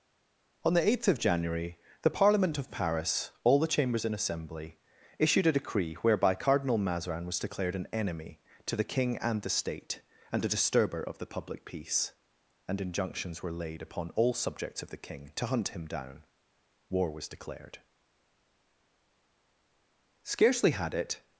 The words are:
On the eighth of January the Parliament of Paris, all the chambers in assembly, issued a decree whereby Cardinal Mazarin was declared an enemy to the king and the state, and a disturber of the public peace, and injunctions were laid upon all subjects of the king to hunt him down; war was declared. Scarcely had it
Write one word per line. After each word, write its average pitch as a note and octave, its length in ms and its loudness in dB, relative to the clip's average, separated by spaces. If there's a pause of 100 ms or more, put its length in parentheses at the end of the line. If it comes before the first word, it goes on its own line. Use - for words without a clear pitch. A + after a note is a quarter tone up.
(640)
On F3 100 4
the E3+ 140 4
eighth A#3+ 200 4
of D#3 100 4
January E2+ 600 0 (240)
the D3+ 80 4
Parliament G3 500 4
of C3 120 -6
Paris, E2 640 -2 (120)
all C3+ 140 6
the D#3 160 0
chambers B2 300 2
in A2 80 0
assembly, D#2+ 640 -6 (420)
issued E3 280 4
a D#3 60 6
decree F2 420 0
whereby G2 400 4
Cardinal C3+ 420 2
Mazarin F2 480 -2
was F2+ 140 -4
declared F#2 360 -2
an F2+ 200 -4
enemy E2+ 460 -4 (260)
to A2 100 -2
the G#2+ 80 0
king B2 340 0
and A2 220 0
the F#2+ 100 -4
state, - 500 -4 (300)
and A2 140 0
a G#2 40 0
disturber G2 540 0
of - 160 -8
the F2+ 80 -8
public - 380 -8
peace, - 480 -4 (560)
and F#2+ 120 0
injunctions F2+ 600 -4
were E2+ 100 -4
laid E2 280 -6
upon E2+ 300 -6
all A#2+ 240 4
subjects - 480 -4
of - 80 -12
the - 80 -8
king C#2+ 360 -12
to A#2 120 -2
hunt A#2 220 0
him E2 180 -6
down; C#2 400 -8 (640)
war F#2 200 2
was D2+ 160 -10
declared. - 520 -12 (2500)
Scarcely A3+ 500 4
had E2+ 200 -2
it E2+ 300 -2 (160)